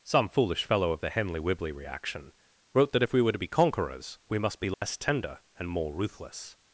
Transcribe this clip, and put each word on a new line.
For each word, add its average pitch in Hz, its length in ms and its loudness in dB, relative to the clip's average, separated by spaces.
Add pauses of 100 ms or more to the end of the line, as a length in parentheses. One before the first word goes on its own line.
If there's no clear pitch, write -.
Some 123 260 4
foolish 101 360 2
fellow 92 260 2
of 80 100 -2
the 82 80 -4
Henley 90 300 -2
Whibley 85 320 -2
reaction 69 640 -10 (400)
wrote 139 180 4
that 127 120 2
if 123 100 0
we 131 80 6
were 113 120 4
to 104 60 -4
be 92 100 -6
conquerors 78 680 0 (100)
we 110 100 0
must 104 220 -2
be 98 100 -2
less - 260 -6
tender 110 440 -4 (180)
and 90 100 -6
more 85 240 -4
ruthless. - 640 -8 (180)